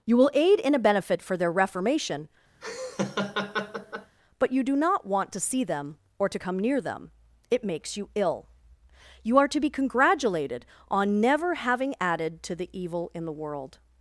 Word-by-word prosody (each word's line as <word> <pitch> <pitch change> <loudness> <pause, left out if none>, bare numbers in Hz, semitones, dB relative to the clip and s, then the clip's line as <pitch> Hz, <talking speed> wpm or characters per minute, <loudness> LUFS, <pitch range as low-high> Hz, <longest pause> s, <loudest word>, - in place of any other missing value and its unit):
You 235 +1 +4
will 265 +3 +7
aid 360 +9 +6
in 275 - +2
a 290 - +4
benefit 205 -6 +3
for 185 - -3
their 175 -1 +1
reformation, 190 - 0 2.1
but 260 - +1
you 265 +1 +2
do 275 +2 0
not 345 - +2
want 195 -1 -1
to 195 - -7
see 260 +8 0
them 145 -6 -6 0.2
or 200 - +3
to 205 - -6
come 185 -1 -4
near 250 +4 +1
them. - - -9 0.4
It 245 -1 +1
makes 165 -4 -5
you 200 -1 -8
ill. 205 - -1 0.8
You 240 +5 +3
are 280 +1 +8
to 300 +1 -1
be 300 0 +1
congratulated 240 - +2 0.2
on 205 +1 +2
never 305 +8 +3
having 265 0 -1
added 165 -2 -2
to 180 - -6
the 180 +1 -8
evil 175 -2 -6
in 170 -1 -8
the 160 - -6
world. 150 -3 -10
205 Hz, 175 wpm, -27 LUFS, 175-270 Hz, 2.1 s, are